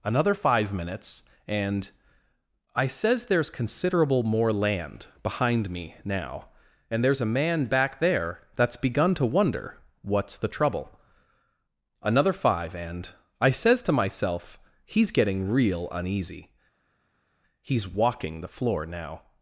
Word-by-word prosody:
Another 145 - +2
five 115 - +2
minutes 90 -1 -4 0.2
and 100 -1 -3 0.8
I 130 +2 +2
says 230 - +2
there's 170 - +2
considerable 140 - +2
more 110 0 +2
land 100 -7 -2 0.2
behind 120 -5 0
me 90 -2 -9
now, 100 -2 -6 0.4
and 115 +1 -1
there's 135 0 +3
a 115 0 -1
man 155 +1 +1
back 130 +2 +1
there 165 - 0 0.2
that's 120 0 +2
begun 150 +8 +2
to 145 -6 0
wonder 110 - 0 0.2
what's 100 0 -1
the - - -3
trouble. - - -2 1.1
Another 135 - +4
five 85 - 0
and 85 +1 -9 0.3
I 135 +2 +6
says 240 - +6
to - - +1
myself - - -1 0.3
he's 220 -1 +3
getting 95 -1 +1
real 100 -9 +1
uneasy, 90 +1 -5 1.1
he's 115 -8 0
walking 100 -5 -1
the 90 - -9
floor 115 -7 -3
now. 80 -2 -10
115 Hz, 130 wpm, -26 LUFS, 95-135 Hz, 1.1 s, I